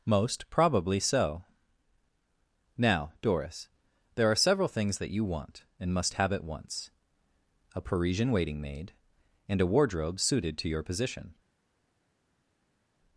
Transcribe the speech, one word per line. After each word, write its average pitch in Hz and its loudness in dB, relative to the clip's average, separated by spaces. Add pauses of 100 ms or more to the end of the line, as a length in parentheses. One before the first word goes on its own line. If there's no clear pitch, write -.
"Most 107 0
probably 98 2
so. 92 0 (1300)
Now, 92 2
Doris, 82 -2 (460)
there 113 4
are 110 2
several 190 2
things 101 -2
that 87 -6
you 104 -2
want, 85 -6 (140)
and 90 -2
must 90 -2
have 98 2
at 95 -4
once - -10 (840)
a 92 -6
Parisian 92 0
waiting 80 0
maid, 73 -10 (540)
and 95 2
a 92 6
wardrobe 92 2
suited 85 0
to - -4
your 78 -2
position. 90 -6 (1800)